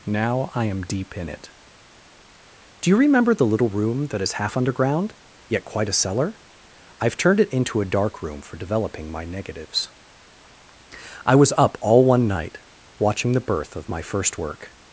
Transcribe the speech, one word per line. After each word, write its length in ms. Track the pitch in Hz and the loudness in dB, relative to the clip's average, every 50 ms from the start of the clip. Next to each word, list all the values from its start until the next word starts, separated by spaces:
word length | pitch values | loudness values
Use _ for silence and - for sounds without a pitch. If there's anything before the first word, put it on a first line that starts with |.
| - | -4
Now 460 | 107 104 104 110 117 123 131 131 - - | -4 -2 -2 0 0 -2 -2 -4 -4 -4
I 100 | 123 113 | -2 -2
am 160 | 107 95 95 | -2 -2 -4
deep 360 | 92 - - 95 95 - - | -4 -4 -6 -6 -6 -8 -10
in 120 | 95 87 80 | -10 -8 -8
it. 200 | - - - - - - - - - - - - - - - - - - - - - - - - - - - - - - | -10 -12 -16 -20 -20 -20 -20 -20 -20 -20 -20 -20 -20 -20 -20 -20 -20 -20 -20 -20 -20 -20 -20 -20 -20 -20 -20 -20 -16 -4
Do 80 | - 170 | 2 2
you 80 | 190 | 4
remember 360 | 226 277 294 277 247 240 240 226 | 4 6 4 4 4 4 2 4
the 120 | - 139 | 2 4
little 240 | 110 107 110 127 110 | 2 4 2 2 0
room 380 | 95 104 104 110 117 135 147 | 0 0 -2 0 -2 -2 -4
that 140 | 139 - 98 | -4 -4 -4
is 120 | 98 - - | -4 -4 -4
half 240 | - 104 107 - | -4 -6 -4 -2
underground, 560 | 127 127 135 127 - 131 135 143 160 196 214 - - - - - - - | -2 -2 -2 0 0 0 0 0 -2 -2 -6 -10 -16 -20 -20 -20 -20 -6
yet 180 | - 110 - - | -4 -4 -4 -4
quite 240 | - - 107 110 101 | -4 -4 -4 -2 -2
a 40 | 95 | -2
cellar? 460 | - - 95 95 117 147 202 226 - - - - - - - - - - - - - | -2 -2 0 0 -2 -2 -2 -4 -12 -20 -20 -20 -20 -20 -20 -20 -20 -20 -20 -8 -2
I've 180 | 117 120 - | -2 -2 -2
turned 220 | - - 175 196 202 | 2 2 2 4 4
it 100 | 214 - | 2 2
into 320 | - 127 123 - - 110 | 2 -2 -2 0 0 -2
a 40 | 101 | 0
dark 360 | 92 101 101 101 107 - - | 2 0 0 0 0 -4 -6
room 200 | - 80 73 73 | -10 -8 -8 -10
for 160 | - - - | -12 -14 -14
developing 540 | 82 95 85 107 113 104 87 - - 78 78 | -14 -6 -4 -2 -2 -2 -4 -6 -10 -10 -10
my 140 | 80 80 82 | -10 -10 -10
negatives. 640 | 85 90 98 95 - 80 82 78 - - - - - - - - - - - - - - - - - - - - - - - - - - - - - - - - | -8 -10 -10 -10 -10 -12 -14 -14 -6 -6 -6 -6 -6 -14 -20 -20 -20 -20 -20 -20 -20 -20 -20 -20 -20 -20 -20 -20 -20 -20 -20 -20 -20 -20 -20 -20 -18 -18 -4 2
I 100 | - 131 | 6 6
was 180 | 139 143 135 - | 8 8 6 6
up 200 | - 139 117 - - | 4 2 2 2 -2
all 220 | - 107 113 127 131 | 2 6 6 6 8
one 240 | 131 127 123 120 | 6 6 4 4
night 300 | 107 95 85 80 85 - - - - - - - - - - | 2 0 -2 -4 -6 -12 -18 -20 -20 -20 -20 -20 -20 -4 0
watching 320 | 107 104 - - - 123 | 0 0 0 0 0 0
the 100 | 123 131 | 0 0
birth 340 | - - 101 80 73 - - | 0 0 -2 -2 -4 -6 -10
of 140 | 85 78 - | -12 -8 -8
my 120 | 85 82 | -8 -8
first 380 | 78 - - 98 92 - - | -8 -6 -4 -2 -2 -2 -4
work. 360 | - 82 76 76 - - - - - - - | -4 -8 -8 -8 -10 -16 -20 -20 -20 -20 -20